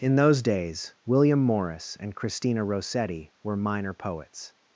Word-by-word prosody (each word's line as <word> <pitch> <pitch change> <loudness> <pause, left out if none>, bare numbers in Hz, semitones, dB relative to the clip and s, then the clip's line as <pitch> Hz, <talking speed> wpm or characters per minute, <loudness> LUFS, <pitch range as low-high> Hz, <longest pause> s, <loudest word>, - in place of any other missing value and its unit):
In 130 +1 +3
those 145 -1 +7
days 90 -7 -2
William 140 +3 +5
Morris 100 -9 -1
and 100 +1 -9
Christina 115 0 -2
Rossetti 95 -5 -3
were 105 -1 -3
minor 100 -1 -2
poets. 85 -4 -10
105 Hz, 140 wpm, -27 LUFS, 95-125 Hz, -, those